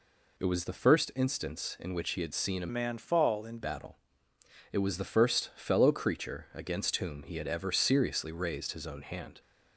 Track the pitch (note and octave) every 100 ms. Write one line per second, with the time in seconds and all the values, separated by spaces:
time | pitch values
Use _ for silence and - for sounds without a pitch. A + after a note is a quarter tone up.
0 | _ _ _ _ F#2 F2+ F2 - B2 D#3
1 | - - C3 - C#2+ - - - - F2
2 | E2 - E2 - - F#2 F2 A#2+ A#2+ A#2
3 | - E3+ C#3 G#2+ A2+ A#2 - - - -
4 | _ _ _ _ _ - - G2+ G2 F2
5 | F#2 A2+ B2 - - - - G2 C3 C#3+
6 | - E2 - C#2+ - D2 D#2+ F2 - -
7 | F2+ D2 - E2 D2 E2 F#2+ - - C#3
8 | G#2+ - D#2 E2 F2 C#2+ - D#2+ D#2 C#2+
9 | - F2+ D2+ D2+ _ _ _